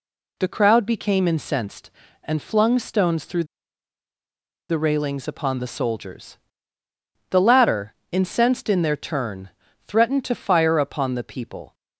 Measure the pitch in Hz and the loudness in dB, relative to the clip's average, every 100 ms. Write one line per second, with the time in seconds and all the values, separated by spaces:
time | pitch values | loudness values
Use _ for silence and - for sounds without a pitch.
0 | _ _ _ _ 185 - 202 233 202 226 | _ _ _ _ -6 2 4 4 2 -4
1 | - 190 180 160 - 135 101 - - _ | 0 2 2 0 -2 -4 -4 -10 -20 _
2 | - _ - 156 - 214 226 247 - 220 | -20 _ -6 -6 -2 0 2 0 0 0
3 | 180 165 - 175 160 _ _ _ _ _ | 0 0 -4 -6 -6 _ _ _ _ _
4 | _ _ _ _ _ _ _ 160 151 151 | _ _ _ _ _ _ _ -2 0 0
5 | 147 139 139 - 139 131 123 - 123 113 | -2 -4 -8 -4 -4 -4 -6 -4 -4 -4
6 | 95 - - - _ _ _ _ _ _ | -10 -14 -20 -20 _ _ _ _ _ _
7 | _ _ _ 185 202 262 208 107 101 _ | _ _ _ 2 4 6 4 2 -4 _
8 | _ 185 185 - 240 254 - 185 160 147 | _ -2 -2 2 2 0 0 0 0 -2
9 | - 147 117 95 98 _ _ _ - 214 | -4 -4 -4 -6 -12 _ _ _ -4 0
10 | 226 277 - 247 - 175 160 165 139 - | 2 0 -2 -6 0 2 4 2 0 -2
11 | 131 123 - 131 117 92 73 _ _ | -2 -4 -6 -10 -8 -10 -14 _ _